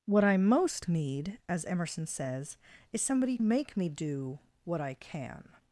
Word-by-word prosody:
What 205 0 +6
I 200 -1 +7
most 240 - +4
need," 155 - -2
as 175 -2 -1
Emerson 170 -3 -3
says," 135 0 -5 0.4
is 225 - +1
somebody 260 -2 +2
make 235 +2 +2
me 180 -3 +1
do 145 -3 -5 0.2
what 170 -2 -3
I 135 -2 -5
can." - - -11
175 Hz, 160 wpm, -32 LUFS, 145-215 Hz, 0.4 s, I